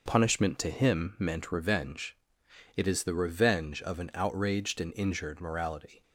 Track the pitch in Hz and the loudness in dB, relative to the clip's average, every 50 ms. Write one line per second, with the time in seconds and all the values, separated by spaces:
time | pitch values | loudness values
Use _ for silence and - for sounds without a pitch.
0 | _ - - 117 113 113 - - 104 95 - - - 85 - - 131 131 101 82 | _ 4 4 4 6 6 4 2 2 0 0 -2 -4 -4 0 2 2 4 4 2
1 | 82 87 - - 98 85 80 80 - - 87 85 80 98 104 98 78 67 - - | -2 -4 -4 -2 -2 -2 -2 -4 -4 -4 -4 -2 2 2 0 0 0 -6 -8 -10
2 | - - - _ _ _ _ _ _ _ - - - - _ - 98 95 90 - | -10 -12 -12 _ _ _ _ _ _ _ -20 -20 -20 -8 _ 0 2 2 2 0
3 | - 92 85 85 87 85 82 85 117 117 104 85 78 76 76 - - 87 90 82 | 0 -2 0 0 0 -2 2 4 4 4 6 2 -2 -4 -8 -6 -6 -6 -4 -4
4 | 90 - - 90 95 101 - 95 101 101 98 101 101 - - - 87 82 - - | -6 -6 -2 -2 -2 0 0 0 0 0 0 0 -2 -4 -4 -4 -4 -4 -2 0
5 | 101 98 87 - - 78 76 - 90 82 80 82 82 82 80 73 - - - - | 0 0 0 0 -4 -6 -8 -6 -6 -4 -2 -2 -2 -2 -4 -6 -12 -16 -20 -20
6 | _ _ | _ _